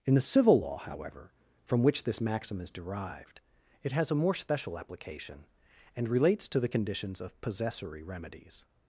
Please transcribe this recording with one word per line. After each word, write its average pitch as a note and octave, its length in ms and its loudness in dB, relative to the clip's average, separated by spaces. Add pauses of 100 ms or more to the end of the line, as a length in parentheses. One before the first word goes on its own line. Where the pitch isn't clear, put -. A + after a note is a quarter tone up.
In C3 100 6
the C3+ 60 6
civil A3+ 380 8
law, C#2+ 200 -2
however, D2 540 -12 (340)
from A#2+ 160 2
which C#3+ 220 4
this - 160 -2
maxim A2 420 -4
is F2 80 -10
derived, F#2 720 -10 (420)
it C3 80 -4
has D3+ 180 0
a D#3 60 0
more E3+ 180 2
special G2 440 -4
application, D#2 720 -12 (500)
and B2 120 -2
relates C3+ 420 2
to C#3 100 0
the A#2+ 100 0
conditions G2+ 540 -2
of - 200 -12
possessory G2 640 -4
remedies. F2 600 -12 (240)